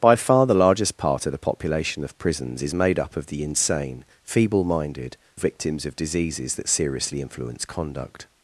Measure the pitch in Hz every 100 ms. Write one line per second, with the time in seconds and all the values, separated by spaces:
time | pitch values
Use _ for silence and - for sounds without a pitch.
0 | 117 117 - 131 131 95 92 95 101 -
1 | 78 67 76 69 - - 80 78 78 -
2 | 71 - 87 71 64 62 71 87 92 78
3 | 67 - 71 73 73 73 - 80 69 64
4 | - _ - 117 110 101 87 82 73 65
5 | 64 - _ - 85 - 80 76 71 -
6 | 80 87 85 69 64 - - - 76 65
7 | - 71 65 - 62 60 - - 78 69
8 | - - - _